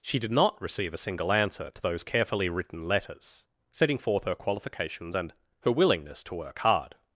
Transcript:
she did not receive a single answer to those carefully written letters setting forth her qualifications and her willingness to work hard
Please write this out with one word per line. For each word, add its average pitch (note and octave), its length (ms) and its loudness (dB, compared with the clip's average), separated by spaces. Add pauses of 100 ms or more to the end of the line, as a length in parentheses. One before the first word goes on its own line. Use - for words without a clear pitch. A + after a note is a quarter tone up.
she - 180 -2
did A2 120 -2
not D#3 280 4
receive F2+ 340 -4
a E2+ 80 -8
single F2+ 300 -2
answer G2+ 380 2
to - 120 -14
those F2 220 -2
carefully G#2 460 0
written E2+ 380 -4
letters - 580 -2 (260)
setting D3 280 0
forth G2+ 260 0
her F2+ 120 -2
qualifications F2+ 840 -4
and F2 180 -2 (280)
her A#2+ 100 2
willingness F#2+ 540 2
to F#2 100 -8
work D#2+ 240 -10
hard F2 380 2 (200)